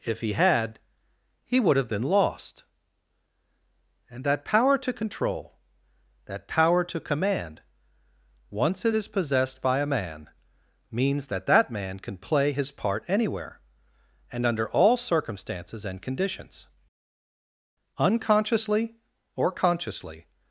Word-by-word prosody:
If 115 -1 -4
he 110 -2 -1
had, 115 - +2 0.6
he 255 - +2
would 180 - +4
have 135 -3 +1
been 110 0 -3
lost. 195 +8 0 1.5
And 125 +1 -12
that 145 0 0
power 255 +6 +5
to 255 -1 -3
control, 220 -3 -5 0.7
that - - -10
power 170 +3 +4
to 175 -1 -5
command, 150 - -2 0.9
once 155 - -1
it 225 -1 +2
is 220 -2 -1
possessed 130 -8 0
by 130 +1 +2
a 145 0 -1
man, 80 - -4 0.6
means 140 +4 0
that 95 -4 -5
that - - +5
man 95 -3 -6
can 95 0 -9
play 145 - +1
his 140 0 -3
part 105 -6 -3
anywhere, 205 +4 -2 0.7
and 120 0 -3
under 110 -2 0
all 240 +4 +6
circumstances 110 - -4
and 95 -1 -7
conditions. 185 - -5 1.3
Unconsciously 220 0 +2 0.4
or - - +1
consciously 170 - -2
140 Hz, 125 wpm, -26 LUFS, -, 1.5 s, all